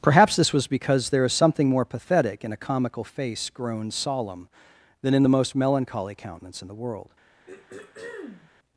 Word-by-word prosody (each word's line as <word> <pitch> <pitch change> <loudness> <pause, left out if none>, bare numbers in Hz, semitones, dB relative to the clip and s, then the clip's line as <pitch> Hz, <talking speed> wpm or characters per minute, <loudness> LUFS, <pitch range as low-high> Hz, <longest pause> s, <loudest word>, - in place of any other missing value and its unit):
Perhaps 210 +4 +7
this 165 -3 +4
was 140 -4 0
because 135 -2 0
there 135 -3 +2
is 125 - 0
something 155 -4 +4
more 130 -1 +2
pathetic 125 - -1
in 115 - -7
a 105 - -9
comical 120 -2 -4
face 120 0 -6
grown 110 -4 -7
solemn 105 -10 -5 0.5
than 135 0 0
in 135 0 +5
the 135 - +5
most 130 0 +3
melancholy 130 -7 -1
countenance 90 0 -15
in 90 - -16
the 100 - -16
world. 120 +2 -10
125 Hz, 165 wpm, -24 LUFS, 110-135 Hz, 0.5 s, Perhaps